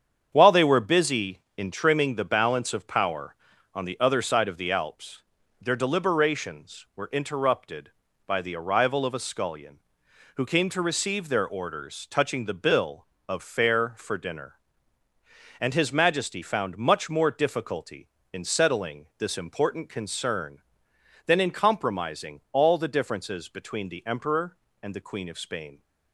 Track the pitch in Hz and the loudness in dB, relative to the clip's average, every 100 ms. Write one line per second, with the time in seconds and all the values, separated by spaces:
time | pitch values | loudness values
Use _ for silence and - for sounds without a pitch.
0 | _ _ _ 143 190 180 151 131 101 175 | _ _ _ 10 10 10 6 4 6 4
1 | 147 127 95 92 _ - 98 - 160 156 | 4 0 -2 -8 _ -6 -6 0 2 4
2 | 143 110 92 110 113 123 123 107 - 117 | 2 0 0 2 4 2 -2 -6 -2 0
3 | 95 78 71 _ _ _ _ 98 90 92 | 0 -2 -10 _ _ _ _ -8 -6 2
4 | 127 131 - 120 101 85 90 92 76 - | 2 2 2 2 0 -4 -2 0 -2 -10
5 | - - _ _ _ _ 120 123 131 175 | -20 -20 _ _ _ _ -4 0 0 0
6 | 185 160 151 147 - 76 - - - - | 0 2 2 0 -8 -12 -18 -20 -20 -12
7 | 101 143 139 143 135 120 - 76 71 _ | -6 -6 -4 0 0 0 -4 -14 -14 _
8 | _ _ - 95 90 82 85 101 127 139 | _ _ -4 -4 -4 -8 0 2 2 0
9 | 131 123 - - 92 78 71 71 _ _ | -2 -6 -8 -6 -6 -6 -16 -20 _ _
10 | _ _ - - 127 165 185 185 170 160 | _ _ -14 -6 0 0 0 -2 -2 -2
11 | 196 202 165 113 92 98 87 76 71 - | -2 -4 0 0 0 -4 -6 -8 -12 -16
12 | - - 139 135 104 92 160 151 82 73 | -4 0 0 -2 -6 -2 2 2 0 -10
13 | _ _ - 92 - - 117 113 117 113 | _ _ -8 -8 -6 0 2 2 0 -6
14 | - 101 90 78 69 _ _ _ _ _ | -8 -6 -6 -10 -14 _ _ _ _ _
15 | _ _ _ - - - 120 143 135 143 | _ _ _ -20 -20 -4 -2 0 0 4
16 | 175 147 - 92 - 110 95 92 123 202 | 2 2 -6 -10 -4 -2 -2 -2 2 2
17 | - 156 160 - 147 120 - 87 - 69 | 2 0 0 0 -2 -2 -6 -8 -8 -20
18 | - _ _ 92 85 - 160 120 85 73 | -20 _ _ -10 -4 2 4 2 -4 -10
19 | 76 _ 107 - 85 - 156 151 156 123 | -20 _ -4 -4 -8 0 0 0 -10 -10
20 | 101 - 131 104 76 71 _ _ _ _ | -8 -6 -4 -4 -6 -14 _ _ _ _
21 | _ _ - 175 185 - 208 220 123 95 | _ _ 2 2 2 2 2 4 -2 -2
22 | 82 78 78 76 _ 135 156 170 156 143 | -6 -8 -12 -16 _ 2 4 4 0 -2
23 | 127 104 - 92 - 95 - 110 95 87 | -2 -4 -4 -8 -8 -14 -8 -6 -6 -8
24 | 113 120 151 156 175 _ _ _ 104 95 | -6 -4 -2 -2 -4 _ _ _ -10 -10
25 | - 104 87 80 - 87 76 71 _ _ | -8 -8 -8 -10 -10 -10 -10 -18 _ _
26 | _ | _